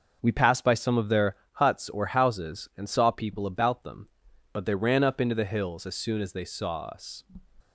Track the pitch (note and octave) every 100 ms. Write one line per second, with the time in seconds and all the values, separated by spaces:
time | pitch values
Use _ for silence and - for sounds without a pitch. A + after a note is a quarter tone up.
0 | _ _ A#2 A2 B2 B2+ B2 A#2 - A#2+
1 | G#2 A2 G2+ - _ - C#3 - - G2+
2 | G2+ B2+ B2+ G#2 D#2+ G2 - - G2+ -
3 | A#2 - G#2+ G#2 G2+ F#2 A#2+ B2 D#2 G#1+
4 | G2+ _ - - _ G#2 F#2+ G2 A2+ C3+
5 | C#3 B2+ B2 A2 G2+ G#2 F#2 E2+ - -
6 | - A2 G2 F#2+ F2+ - F#2+ D#2+ D2 -
7 | - - _ - - - _